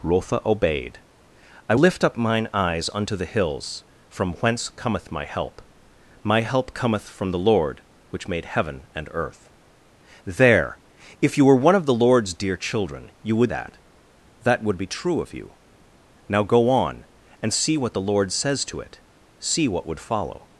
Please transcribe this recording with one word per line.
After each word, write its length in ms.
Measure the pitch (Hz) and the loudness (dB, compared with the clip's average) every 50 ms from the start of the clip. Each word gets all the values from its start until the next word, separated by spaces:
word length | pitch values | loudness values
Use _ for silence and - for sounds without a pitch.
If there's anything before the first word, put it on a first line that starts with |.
| - | 2
Rotha 380 | 82 87 92 - - 123 - - | 2 2 2 2 0 -4 -2 0
obeyed. 540 | 107 107 104 - 82 76 69 62 62 - - _ _ _ _ _ _ _ _ - - - - _ - | 0 0 2 2 0 0 -4 -6 -10 -16 -18 _ _ _ _ _ _ _ _ -20 -20 -20 -18 _ 0
"'I 60 | 107 131 | 4 4
lift 260 | 165 185 - - - | 4 4 4 2 -2
up 120 | 156 - | 0 0
mine 320 | 117 117 110 113 113 110 - - | 0 0 0 2 0 -2 -2 -2
eyes 360 | 101 95 87 82 82 80 - - | 0 0 0 0 -2 -4 -4 -4
unto 220 | 104 107 - 110 | -4 -4 -4 -4
the 100 | 87 90 | -6 -6
hills, 580 | - - 113 92 78 69 62 - - - - - _ _ _ _ _ | -4 0 0 0 0 -2 -6 -10 -12 -14 -14 -16 _ _ _ _ _
from 260 | - - 101 92 85 | -6 -4 -4 -4 -2
whence 360 | - - 113 117 120 - - | 0 0 0 0 -2 -6 -12
cometh 420 | - - - 123 104 92 - - | -12 -6 -4 -2 -2 -2 -4 -8
my 120 | 85 76 71 | -10 -10 -8
help. 380 | - - 92 76 - - - - - _ - - - - - - - - - - | -6 -6 -6 -6 -6 -10 -18 -20 -20 _ -20 -20 -20 -20 -20 -20 -20 -20 -8 -2
My 180 | 101 107 113 | 2 2 2
help 320 | 117 110 127 131 127 - - | 2 0 -2 -2 -2 -2 -8
cometh 300 | - - 120 110 101 - | -4 -2 -2 -2 -2 -4
from 280 | - - - 101 95 | -10 -10 -6 -4 -4
the 60 | 90 90 | -2 2
Lord, 440 | 90 113 110 92 78 69 65 - - _ _ _ _ _ | 4 4 4 4 2 0 -4 -10 -18 _ _ _ _ _
which 180 | - 90 - - | -12 -12 -8 -6
made 180 | 90 85 - | -8 -8 -8
heaven 380 | - - 120 95 76 69 67 - - _ | -4 -4 -4 -4 -4 -8 -14 -16 -14 _
and 140 | - - - | -12 -12 -8
earth'" 380 | - 82 80 - - - - - - _ _ _ _ _ _ _ _ _ _ - - - _ | -6 -6 -6 -8 -10 -18 -20 -20 -20 _ _ _ _ _ _ _ _ _ _ -20 -20 -14 _
"There! 560 | 101 90 - 131 123 113 90 69 60 - - _ _ _ _ - - - _ | -10 0 4 6 6 6 6 4 -2 -8 -14 _ _ _ _ -20 -20 -4 _
if 140 | - 143 - | 0 0 4
you 100 | 147 139 | 6 6
were 100 | 135 139 | 8 8
one 200 | 127 131 165 190 | 8 6 4 4
of 100 | 202 160 | 4 2
the 80 | 139 123 | 2 2
Lord's 400 | 113 120 123 127 123 107 92 87 | 4 6 6 6 4 2 0 -6
dear 220 | - 104 95 92 | -4 -4 -4 -2
children, 540 | - - - - 113 98 78 69 67 - - - _ | -4 -4 -4 -4 -4 -4 -4 -6 -12 -16 -20 -20 _
you 140 | - 107 110 | -4 -2 2
would 160 | 110 123 | 2 2
that; 320 | 117 - - - - - - _ _ _ _ _ _ _ _ _ - _ _ | 2 0 -6 -8 -10 -16 -20 _ _ _ _ _ _ _ _ _ -20 _ _
that 220 | - 123 123 - 110 | 0 0 0 2 0
would 140 | 104 95 | -2 -2
be 100 | 87 98 | -2 -6
true 340 | - - - - 180 170 117 | -8 -8 -6 -4 -2 -2 -2
of 100 | 69 - | -4 -6
you. 220 | - 64 50 - - _ _ _ _ _ - _ _ _ _ _ _ _ _ | -10 -14 -14 -16 -20 _ _ _ _ _ -20 _ _ _ _ _ _ _ _
Now 160 | - 101 104 104 | -2 0 0 2
go 260 | 92 117 120 117 120 | 4 4 4 4 4
on, 360 | 131 123 92 71 62 60 - _ _ _ _ _ - _ | 2 2 0 -2 -6 -10 -18 _ _ _ _ _ -12 _
and 120 | - - - | -4 -4 -2
see 240 | - - - 160 | -2 0 0 0
what 160 | 151 127 110 - | 0 -2 -2 -4
the 80 | 104 | -4
Lord 300 | 95 101 101 101 101 92 | -2 0 2 2 2 0
says 340 | - - - 139 139 131 - | -2 -4 -2 -2 -2 -2 -4
to 140 | - - 73 | -6 -8 -10
it; 200 | - - - - _ _ _ _ _ _ _ _ | -12 -12 -18 -20 _ _ _ _ _ _ _ _
see 280 | - - - 170 156 | -6 -4 0 0 0
what 200 | 120 90 82 - | 0 0 -2 -4
would 120 | 82 80 - | -6 -10 -10
follow." 480 | - - 117 107 90 64 - - - _ _ | -6 -4 -4 -4 -4 -6 -10 -14 -20 _ _